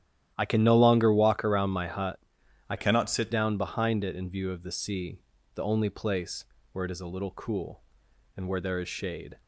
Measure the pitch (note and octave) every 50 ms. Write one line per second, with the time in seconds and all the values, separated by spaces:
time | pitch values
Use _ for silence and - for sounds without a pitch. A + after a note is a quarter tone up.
0 | _ _ _ _ _ _ _ - G#2+ - - A2 A2 A2+ A#2 A#2 A#2+ A#2+ A#2+ A#2+
1 | A2+ A2 G#2+ G#2 G#2+ A2 G#2 - - G#2+ G#2 G2+ G2 G2 F#2+ F2+ F2 E2+ - G2+
2 | G2 F#2+ - _ _ _ _ _ _ _ _ _ _ _ G2+ - - G#2 G#2+ A#2
3 | - - - - A2+ - A2+ A2 A2 A2 G#2+ G2 F#2+ F2+ - A#2 A2+ A2+ A2+ G#2
4 | G2 F#2+ E2+ F2+ F#2 F2 F#2 F#2+ F#2+ F#2 F#2 F2 F2 F2+ - - - - G2+ F#2
5 | F2+ F2 F#2 - _ _ _ _ _ _ _ - D2+ G2+ A2 A2 G#2+ G2+ - -
6 | - A2 G2 F#2 F2 - - - - _ _ _ _ _ _ F#2+ F#2 F2+ F2+ E2
7 | F#2 E2+ F2+ F#2 G2 F#2+ - - - - A2 F#2+ E2 D#2+ E2 - - _ _ _
8 | _ _ _ _ _ _ _ - F#2 F2+ F#2+ F#2 F2 F#2+ F#2 F2+ F2+ - - -
9 | G2+ F2+ E2+ D#2+ F2 - - - _